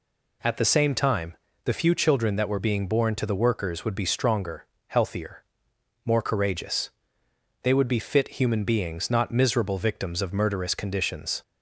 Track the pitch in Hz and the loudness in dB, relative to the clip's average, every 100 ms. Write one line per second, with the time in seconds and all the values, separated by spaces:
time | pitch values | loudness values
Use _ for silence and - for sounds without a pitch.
0 | _ _ _ _ 120 - 117 151 147 127 | _ _ _ _ -2 2 2 4 2 2
1 | 139 104 82 - _ _ - - 165 170 | 0 0 -4 -12 _ _ -4 2 2 4
2 | - 139 113 101 101 101 107 101 95 113 | 2 2 2 0 0 0 0 0 0 0
3 | 113 107 101 98 120 117 95 85 113 98 | 0 0 -2 2 0 0 -4 -2 -4 -2
4 | 90 - 123 110 87 78 _ _ _ 127 | -4 0 0 0 -2 -10 _ _ _ 0
5 | 107 - 78 - _ _ _ _ _ _ | 0 -4 -10 -14 _ _ _ _ _ _
6 | 117 113 - 104 101 92 - - - _ | 0 0 2 0 0 -2 -4 -6 -6 _
7 | _ _ _ _ _ _ 127 135 123 120 | _ _ _ _ _ _ 2 2 2 0
8 | - 143 - - 127 110 101 113 85 82 | 2 0 0 0 0 2 2 0 0 -4
9 | - 117 117 117 131 123 101 95 107 - | -2 0 2 2 2 2 -2 0 -2 -2
10 | 90 87 95 98 104 98 90 - 101 95 | -6 -4 -2 0 0 0 -4 -4 -4 -2
11 | - 80 85 - _ _ | -4 -6 -8 -10 _ _